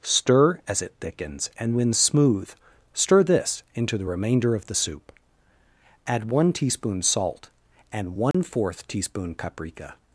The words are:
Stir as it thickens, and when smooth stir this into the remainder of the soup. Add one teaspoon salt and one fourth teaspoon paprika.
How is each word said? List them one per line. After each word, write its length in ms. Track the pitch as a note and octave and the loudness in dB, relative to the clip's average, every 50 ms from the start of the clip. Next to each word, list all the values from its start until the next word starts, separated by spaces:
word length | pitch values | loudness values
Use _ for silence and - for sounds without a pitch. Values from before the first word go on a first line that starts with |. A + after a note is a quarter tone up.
Stir 580 | - - - - - - B2+ C3+ D3 E3 F3 - _ | -4 0 -2 0 4 4 6 6 6 4 2 -2 _
as 140 | - G2+ - | -6 -4 -4
it 140 | F2+ - _ _ | -4 -6 _ _
thickens, 520 | - F2+ - - E2+ D2+ C#2+ C#2+ - - _ - | -12 -10 -8 -8 -10 -10 -8 -10 -10 -10 _ -6
and 160 | A#2 A2+ A#2 | -4 -2 0
when 180 | B2 A#2+ A#2+ A2+ | 2 2 2 2
smooth 580 | - - - - D3 D3 C3+ A2 F#2+ F#2 - - _ _ _ _ _ _ _ _ | 2 2 4 4 4 6 4 4 2 -2 -10 -16 _ _ _ _ _ _ _ _
stir 280 | - - - F#3+ G3 F#3 | -4 2 4 6 4 6
this 400 | F3+ F3+ - - - - - _ _ _ | 4 2 2 2 -2 -6 -8 _ _ _
into 220 | A#2+ A#2 - A#2 | -4 -2 -2 -2
the 80 | G2+ F#2+ | -4 -4
remainder 520 | F2+ F2+ F2+ G2+ A2+ B2 B2+ A2+ A#2+ A#2 | -4 -4 -2 0 2 2 2 4 2 0
of 120 | G#2 - | 0 -4
the 80 | - G#2 | -6 -4
soup. 380 | - - F2 D2+ C#2+ _ - _ _ _ _ _ _ _ _ _ _ _ _ _ _ _ _ _ _ _ | -4 -4 -4 -6 -12 _ -20 _ _ _ _ _ _ _ _ _ _ _ _ _ _ _ _ _ _ _
Add 240 | - A#2+ A#2 G#2+ A2+ | -2 -2 -2 -2 0
one 220 | A#2+ C#3+ D#3+ F3 | 2 2 2 2
teaspoon 500 | E3+ - D3 B2+ - - - A#2 G2 F#2 | 2 0 -2 -2 -2 -2 -4 -4 -4 0
salt 480 | F2 - - A2+ F#2+ F2 - - - - _ _ _ _ _ _ _ _ | 0 0 0 0 -2 -2 -4 -8 -20 -20 _ _ _ _ _ _ _ _
and 260 | - G#2+ G2 F2+ F2+ | -6 -6 -6 -6 -4
one 260 | G2 A2 C3+ D#3 F#3 | -2 0 0 2 0
fourth 440 | E3+ - - B2 G#2+ F2+ E2 - - | -2 -2 -2 -2 -2 -2 -4 -8 -14
teaspoon 480 | - - G#2 F#2+ - _ G#2 F#2 E2+ E2 | -8 -6 -6 -6 -6 _ -8 -8 -8 -8
paprika. 600 | - - E2+ _ - E2 D#2+ - - D#2 C#2+ - _ _ _ | -8 -10 -10 _ -10 -12 -12 -12 -14 -18 -18 -18 _ _ _